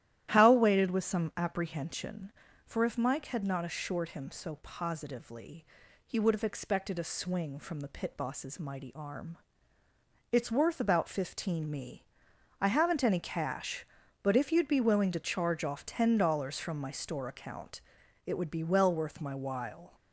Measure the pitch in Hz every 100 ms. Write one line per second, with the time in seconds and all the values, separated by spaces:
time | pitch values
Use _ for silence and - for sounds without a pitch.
0 | _ _ - 214 226 247 220 196 190 185
1 | - 180 160 - 175 - 170 156 165 -
2 | - - 196 _ - _ _ 233 233 233
3 | 240 294 - 240 196 185 170 - - 175
4 | 165 170 170 - - 151 - - 170 160
5 | 139 127 - 117 104 160 _ - - -
6 | _ 226 214 208 214 - - 190 - 170
7 | 165 - 180 180 156 139 - 151 139 -
8 | 185 - 131 139 135 - 143 139 131 -
9 | 147 143 165 165 _ _ _ _ _ _
10 | _ _ _ 240 240 233 320 - 202 175
11 | - - 185 - - 165 151 147 123 -
12 | _ _ _ _ _ _ 196 247 339 330
13 | 240 180 - 180 143 - - - - -
14 | _ _ 202 208 285 330 302 277 226 208
15 | 196 170 - - 170 165 151 143 - -
16 | 233 226 170 156 135 - - 151 135 -
17 | - 151 127 - 131 - - - _ _
18 | _ _ - 170 165 160 165 196 190 165
19 | 151 - 143 135 135 131 117 131 180 _
20 | _